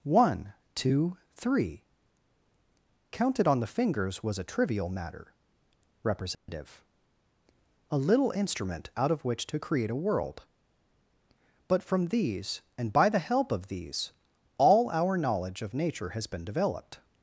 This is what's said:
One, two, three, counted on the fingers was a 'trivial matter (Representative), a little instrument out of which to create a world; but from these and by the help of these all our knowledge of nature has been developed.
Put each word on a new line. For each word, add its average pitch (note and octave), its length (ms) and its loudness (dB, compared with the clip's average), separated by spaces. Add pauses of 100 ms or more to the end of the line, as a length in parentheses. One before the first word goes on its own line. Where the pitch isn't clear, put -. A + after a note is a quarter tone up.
One, C#3+ 520 2 (180)
two, D3 440 2 (180)
three, D#3 480 -2 (1300)
counted B3 360 2
on C#3 120 6
the A2+ 80 0
fingers A#2 560 0
was G#2 160 -2
a F#2 40 -6
'trivial G#2+ 460 0
matter F#2 460 -8 (680)
(Representative), - 840 -6 (1080)
a D3 80 0
little A3 320 4
instrument F#2+ 640 -4
out C3+ 160 0
of D#3 140 -2
which A#2+ 220 -2
to D#3 120 -6
create A#2 320 -2
a B2+ 80 -4
world; D3 480 -4 (1200)
but F3+ 160 2
from F#3 240 0
these C#3 540 -2 (160)
and A2+ 160 -4
by F3 160 6
the G#3+ 100 2
help B3+ 320 0
of F#2 160 -4
these E2+ 460 -8 (440)
all G3+ 320 6
our F3+ 280 0
knowledge G2 440 -2
of G#2+ 120 -8
nature C3+ 380 -4
has A2 160 -6
been E2+ 180 -8
developed. A#2 560 -6 (220)